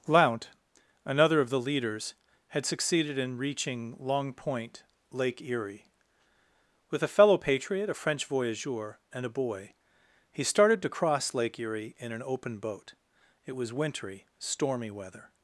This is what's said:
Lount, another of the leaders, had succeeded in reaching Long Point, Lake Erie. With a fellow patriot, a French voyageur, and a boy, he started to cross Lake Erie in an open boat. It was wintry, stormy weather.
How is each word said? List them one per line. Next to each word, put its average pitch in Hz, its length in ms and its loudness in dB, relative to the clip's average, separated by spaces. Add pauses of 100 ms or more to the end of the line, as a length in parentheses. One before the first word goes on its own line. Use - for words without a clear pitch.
Lount, 151 420 6 (560)
another 151 340 6
of 120 120 2
the 135 80 0
leaders, 120 560 -4 (320)
had 143 180 -4
succeeded 147 540 0
in 127 180 -4
reaching 127 640 -4
Long 139 340 -2
Point, 120 480 -6 (300)
Lake 127 300 -2
Erie. 107 500 -6 (960)
With 151 140 -2
a 151 40 0
fellow 202 300 8
patriot, 190 540 -2
a - 40 -4
French 151 300 -2
voyageur, 117 760 -4 (140)
and 127 140 -8
a 113 100 -8
boy, 107 380 -4 (580)
he 143 120 -6
started 208 400 6
to 147 60 -2
cross 151 440 0
Lake 120 260 0
Erie 110 380 -6
in 117 160 -8
an 113 100 -8
open 127 360 -6
boat. 104 340 -8 (520)
It 131 100 -8
was 120 180 -6
wintry, 123 520 -6 (120)
stormy 123 520 -4
weather. 101 420 -14 (120)